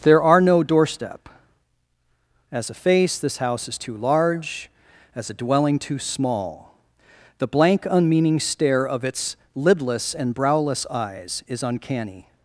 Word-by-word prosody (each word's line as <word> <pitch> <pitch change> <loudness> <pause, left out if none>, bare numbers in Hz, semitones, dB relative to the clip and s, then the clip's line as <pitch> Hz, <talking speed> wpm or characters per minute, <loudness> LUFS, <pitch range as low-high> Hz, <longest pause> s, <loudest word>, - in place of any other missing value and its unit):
There 155 +1 +7
are 165 +3 +7
no 180 -2 +5
doorstep. 160 0 0 1.2
As 115 -1 -5
a - - -12
face, 185 +4 +2
this 145 - -4
house 120 -2 -3
is - - -5
too 120 -3 -10
large; 155 +7 -1 0.4
as - - -9
a - - -9
dwelling, 140 +3 +1
too 145 -2 -6
small. 125 -6 -5 0.6
The - - -3
blank, 165 +7 +3
unmeaning 160 -3 +3
stare 135 -2 +1
of 130 -1 -4
its 130 - -4 0.2
lidless 135 - +1
and 130 -7 -4
browless 140 +1 0
eyes 100 -7 -6
is 125 -2 -7
uncanny. 120 -6 -6
140 Hz, 140 wpm, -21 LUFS, 125-160 Hz, 1.2 s, There